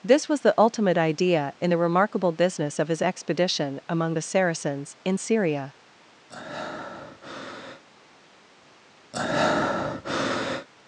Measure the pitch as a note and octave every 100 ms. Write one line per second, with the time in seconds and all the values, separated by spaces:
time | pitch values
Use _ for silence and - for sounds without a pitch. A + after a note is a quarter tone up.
0 | F#3+ D4 - D4 G#3+ - A3 - G3+ E3+
1 | D#3+ D3+ F3+ E3 C#3 - F3 E3+ E3+ F3
2 | G#3 G#3 F#3 E3 F3+ - D3 - D3+ D#3+
3 | F3+ - - E3 F3+ - C#3+ C3+ - E3
4 | E3 D#3+ - G3 F3+ D#3+ D#3 C#3 C#3+ -
5 | F#3 F#3+ - A3 F3 C#3+ C#3 - - -
6 | - - - - - - - - - C2
7 | - - - - E2+ - - - - _
8 | - - - - _ _ - - - _
9 | - - - - - - - - - -
10 | - - C4 - - C4+ - -